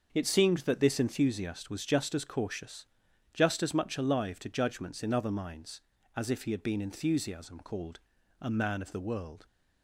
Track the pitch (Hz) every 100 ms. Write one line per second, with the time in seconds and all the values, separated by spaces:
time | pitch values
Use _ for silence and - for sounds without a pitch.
0 | _ 156 139 - 190 175 - 131 139 -
1 | 120 - 139 107 90 85 - 104 - 143
2 | - 151 - - 104 - - - - _
3 | _ _ _ - 160 - 160 156 - -
4 | 131 131 101 92 101 - 123 - 90 -
5 | 107 120 110 101 90 80 - - _ _
6 | _ - 117 123 - 104 113 107 98 -
7 | 156 156 - 85 85 87 - 101 82 82
8 | _ _ _ _ 127 110 107 101 98 98
9 | 98 113 82 78 - _ _ _